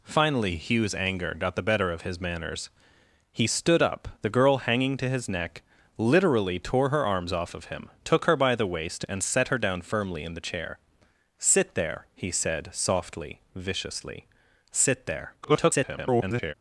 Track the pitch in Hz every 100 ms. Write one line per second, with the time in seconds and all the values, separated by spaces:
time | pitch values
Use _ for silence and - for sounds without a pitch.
0 | - 156 151 135 101 82 - 117 104 -
1 | 95 95 85 82 92 98 95 107 92 85
2 | - 87 90 85 80 - - _ _ _
3 | _ _ _ - 113 - - 165 127 -
4 | - - 110 123 135 135 - 120 131 135
5 | 127 131 117 92 85 - _ _ _ -
6 | 113 165 190 117 92 90 - 127 135 151
7 | 101 95 87 87 87 87 - 73 - _
8 | - 160 - 151 135 117 101 85 82 -
9 | - 98 - 131 127 127 104 90 - 107
10 | 98 82 82 82 - 87 78 76 _ _
11 | _ _ _ _ - 196 180 - 80 -
12 | - _ 92 - 90 80 92 - - 92
13 | - - 73 - _ 95 92 92 - -
14 | - - _ _ _ _ _ - - 127
15 | - 78 - _ - 151 165 - - 135
16 | 147 120 - 120 78 73